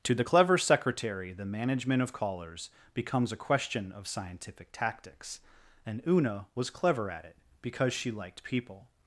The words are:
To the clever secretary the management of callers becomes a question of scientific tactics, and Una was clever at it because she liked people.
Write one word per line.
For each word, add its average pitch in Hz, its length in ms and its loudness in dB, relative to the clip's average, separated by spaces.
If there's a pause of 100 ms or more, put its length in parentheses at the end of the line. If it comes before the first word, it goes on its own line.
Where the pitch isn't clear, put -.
To 123 120 4
the 120 80 0
clever 180 360 6
secretary 104 760 2
the 98 120 -8
management 123 560 0
of 127 120 -2
callers 87 560 -6 (240)
becomes 120 380 0
a 107 60 -6
question 107 540 0
of 101 160 -14
scientific 92 640 -10
tactics, - 680 -6 (460)
and 113 200 -6
Una 135 480 2
was 123 160 -2
clever 123 400 0
at 82 140 -10
it 85 120 -20 (260)
because 127 320 0
she - 180 -4
liked 98 320 -12
people. 113 440 -4 (200)